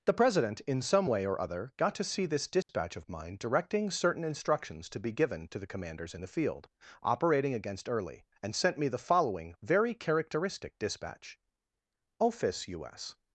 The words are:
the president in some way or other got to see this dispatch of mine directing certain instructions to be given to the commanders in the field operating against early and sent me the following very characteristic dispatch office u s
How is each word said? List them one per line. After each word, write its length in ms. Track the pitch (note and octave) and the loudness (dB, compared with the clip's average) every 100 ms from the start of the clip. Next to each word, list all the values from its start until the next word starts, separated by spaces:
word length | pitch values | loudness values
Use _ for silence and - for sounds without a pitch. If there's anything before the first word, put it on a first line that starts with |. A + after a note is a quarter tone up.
| - | 2
the 140 | F#3+ | 6
president 400 | B3 F#3 A2+ G#2+ | 6 6 2 -2
in 200 | - C3 | -2 -2
some 280 | C3 G3 F#3 | 4 4 4
way 180 | G#2+ G2 | 2 2
or 140 | F#2+ | 0
other 320 | F2+ F2 A#2+ - | -2 -4 -8 -2
got 180 | F3+ - | -2 0
to 100 | G3 | -4
see 200 | - F3+ | -2 0
this 220 | D3 - | -2 0
dispatch 480 | F#3 - - E2+ G2 | -2 0 -4 -4 -6
of 140 | - | -10
mine 280 | E2 E2 F2+ | -10 -10 -8
directing 500 | A#2 C#3 F3 G#3 G#3+ | 0 0 0 -2 -2
certain 340 | E3+ F3 F3 | 2 0 2
instructions 640 | D#3+ D3 - D3+ - D#2+ F2 | -4 -4 0 0 0 -12 -10
to 100 | A2+ | -6
be 120 | A2+ | -4
given 360 | A2 D3 E2+ E2 | 0 0 0 -8
to 100 | G#2 | -10
the 80 | F#2+ | -8
commanders 480 | G2 F2 D#2+ E2+ | -8 -8 -8 -10
in 80 | F2 | -8
the 80 | F#2 | -6
field 400 | - C3+ C#2 - _ - - | -2 -2 -4 -14 _ -20 -4
operating 520 | - A#2+ E3+ C#3+ C#3 | 0 2 4 4 2
against 340 | A#2+ G2 G2 - | -2 -6 -8 -4
early 380 | A#2 F2 A#1+ _ _ | -4 -4 -10 _ _
and 100 | G2+ | -6
sent 240 | - F#3 D3 | 2 0 2
me 120 | C#3+ | 0
the 80 | A#2 | -2
following 560 | - F3 C#3 F2+ E2 - | 4 4 4 -2 -8 -12
very 320 | G#2 F#3 A#3 | 2 4 4
characteristic 840 | A3+ - D#3+ D#3 D#3 F#3+ - - _ | 0 0 0 0 -2 -4 -6 -12 _
dispatch 600 | G2+ - E2 - - - _ _ _ _ _ _ _ _ | -4 -4 -10 -10 -18 -20 _ _ _ _ _ _ _ _
office 480 | A#3 A3+ G#2+ - - | 0 2 -2 -2 -8
u 180 | E2+ C2+ | -8 -10
s 300 | - - - _ | -12 -16 -16 _